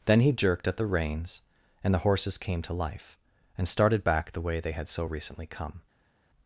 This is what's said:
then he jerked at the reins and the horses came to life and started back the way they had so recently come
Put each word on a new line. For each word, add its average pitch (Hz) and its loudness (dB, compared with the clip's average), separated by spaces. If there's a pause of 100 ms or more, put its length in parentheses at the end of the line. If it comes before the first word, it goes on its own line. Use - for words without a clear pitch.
then 110 6
he 139 6
jerked 98 0
at 92 -2
the 113 -2
reins 82 -4 (420)
and 95 4
the 92 0
horses 98 2
came 87 -4
to - -8
life 82 -8 (400)
and 90 0
started 107 4
back 80 2
the 87 -6
way 82 -2
they 80 -6
had 76 -6
so 85 -2
recently 78 -6
come 80 -10 (640)